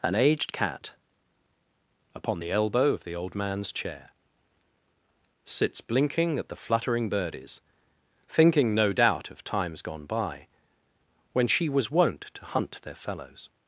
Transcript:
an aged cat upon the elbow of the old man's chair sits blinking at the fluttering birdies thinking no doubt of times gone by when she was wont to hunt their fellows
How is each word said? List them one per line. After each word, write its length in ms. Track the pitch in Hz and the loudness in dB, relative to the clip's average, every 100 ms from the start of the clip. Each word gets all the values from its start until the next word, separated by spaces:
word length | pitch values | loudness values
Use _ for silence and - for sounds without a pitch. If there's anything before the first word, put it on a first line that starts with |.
an 120 | 85 | 0
aged 400 | 101 139 156 - | 4 4 2 -2
cat 400 | - 90 67 - - _ _ _ _ _ _ _ _ _ _ _ | -2 -2 -2 -14 -18 _ _ _ _ _ _ _ _ _ _ _
upon 260 | - - 92 | -8 -4 -2
the 120 | 85 | 0
elbow 420 | 101 107 120 143 | 0 2 2 2
of 120 | 117 | 0
the 100 | - | -4
old 220 | 85 90 101 | -6 -4 -4
man's 360 | 101 98 101 | -2 -2 -4
chair 400 | - 92 71 67 _ _ _ _ _ _ _ _ _ _ _ _ _ - | -6 -8 -10 -18 _ _ _ _ _ _ _ _ _ _ _ _ _ -4
sits 340 | - 113 - | 0 0 -2
blinking 580 | - 117 143 - 170 139 | -2 0 0 0 0 -2
at 100 | - | -6
the 80 | - | -12
fluttering 540 | - 113 - 120 113 | -2 0 0 -2 0
birdies 520 | 101 87 73 67 - _ _ _ _ _ _ _ | -2 -2 -6 -10 -12 _ _ _ _ _ _ _
thinking 460 | - 165 160 120 | 6 6 6 4
no 180 | 107 104 | 4 2
doubt 380 | 98 117 80 - | 4 4 4 -6
of 140 | - | -14
times 380 | - 107 87 80 | -4 -2 -2 -4
gone 240 | - 78 76 | -8 -10 -4
by 420 | 113 95 71 69 _ _ _ _ _ _ _ _ | -2 -2 -6 -16 _ _ _ _ _ _ _ _
when 160 | 127 123 | 0 2
she 200 | - 165 | 2 2
was 240 | 135 113 | 0 2
wont 380 | 156 147 76 - | 2 2 0 -14
to 100 | - | -16
hunt 360 | - 127 95 - | -4 -2 -2 -8
their 120 | - | -14
fellows 560 | 71 - 90 67 67 - _ | -10 -8 -8 -10 -14 -18 _